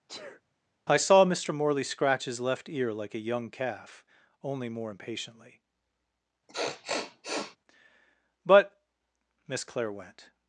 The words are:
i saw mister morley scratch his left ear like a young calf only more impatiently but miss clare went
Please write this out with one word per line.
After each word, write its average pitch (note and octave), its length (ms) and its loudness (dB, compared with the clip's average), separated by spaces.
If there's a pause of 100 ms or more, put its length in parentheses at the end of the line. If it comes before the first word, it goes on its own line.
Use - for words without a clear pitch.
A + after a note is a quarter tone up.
(880)
i D3 60 8
saw F#3+ 300 8
mister F3 260 -2
morley D3 320 0
scratch C3+ 400 0
his A#2+ 160 -8
left B2+ 300 -2
ear B2+ 240 -2
like G#2+ 200 -8
a A#2 40 -6
young A#2 320 -4
calf G#2 560 -8 (360)
only C3+ 280 -8
more A2+ 200 -8
impatiently A2+ 760 -14 (2750)
but G3 340 6 (680)
miss C3 160 -6
clare A#2 280 -6
went G2 380 -18 (200)